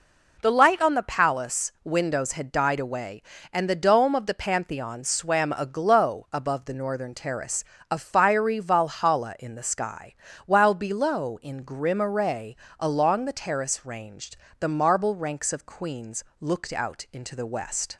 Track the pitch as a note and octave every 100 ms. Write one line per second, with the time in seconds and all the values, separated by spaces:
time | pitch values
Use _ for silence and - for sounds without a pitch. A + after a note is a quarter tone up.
0 | _ _ _ _ A3+ A#3+ C#4+ F4+ D#4+ C#4
1 | - - E3+ C3 A#2+ - - _ D#3+ E3
2 | F3 D3 C3 D#3+ C3+ D3 C#3 C#3+ B2+ B2
3 | A2 G#2 - - - F#3 F#3 F3 F#3+ A3
4 | C4+ C#4 G#3 - - F3+ F3 C#3 A#2 A#2+
5 | C3 - D#3+ D#3+ D3+ - C#3 D3 F3+ A3+
6 | D3+ G2+ - D3 C#3 C#3 C3+ C3 C3+ C3
7 | B2+ A#2+ D3 A#2+ C#2+ - - - _ D#3+
8 | - F#3 G3 G#3+ A3 A3 F3+ F3 D#3+ -
9 | E3+ D3+ A#2 - A#2+ A#2 - - A2+ F#2+
10 | F#2 _ - - - G3 G#3 F#3 G3 G#3
11 | D4 C4 C3 A2+ C#3+ C3+ C3 C3+ D#3 G3
12 | G#3 G#3 G3 B2 A2 - - - D#3 D3
13 | D3+ G3+ C4 C4+ G3 C#3 C3+ - C3 A2+
14 | G#2+ G2+ - - - _ D#3+ D3+ D#3 F#3
15 | G#3 G3 D#3 D3 - D3 - - F3 B2+
16 | A2+ A2 - _ D3+ E3+ - - A#2 D#2+
17 | - C3 B2 B2 A2+ A#2 - - -